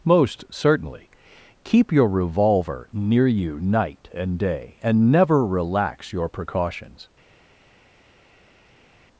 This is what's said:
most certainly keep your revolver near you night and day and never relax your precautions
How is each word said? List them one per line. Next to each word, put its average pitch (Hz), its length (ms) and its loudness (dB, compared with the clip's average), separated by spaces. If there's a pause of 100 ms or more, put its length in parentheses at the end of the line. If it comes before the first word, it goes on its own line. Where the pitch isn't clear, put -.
most 160 460 2
certainly - 640 -4 (520)
keep - 280 2
your 135 180 4
revolver 92 840 0
near 110 360 2
you 90 320 -2
night 92 520 -2
and 90 280 -6
day 78 420 -6
and 113 300 2
never 151 340 2
relax 92 640 -4
your 85 200 -4
precautions - 800 -8 (2000)